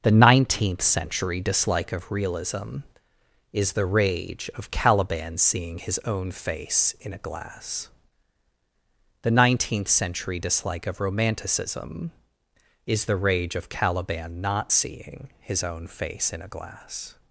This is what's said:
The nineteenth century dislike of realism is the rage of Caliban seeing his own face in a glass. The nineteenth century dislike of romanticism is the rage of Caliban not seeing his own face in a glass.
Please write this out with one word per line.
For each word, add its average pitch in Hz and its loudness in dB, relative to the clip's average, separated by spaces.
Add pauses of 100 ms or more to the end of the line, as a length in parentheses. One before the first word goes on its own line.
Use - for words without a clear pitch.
The 110 6
nineteenth 113 8
century 90 -2
dislike 92 0
of 87 -6
realism 98 -4 (760)
is 101 0
the 101 2
rage 90 0
of - -10
Caliban 85 2
seeing 85 0
his - -4
own 92 -4
face - -2
in 101 -8
a 90 -12
glass. - -10 (1300)
The 123 2
nineteenth 120 4
century 90 -2
dislike 87 -2
of 95 -6
romanticism 113 -2 (760)
is 110 0
the 101 2
rage 92 0
of - -6
Caliban 87 -2
not 101 -2
seeing - -4 (100)
his 95 -4
own 82 -6
face - -6
in 85 -10
a 95 -14
glass. - -12 (140)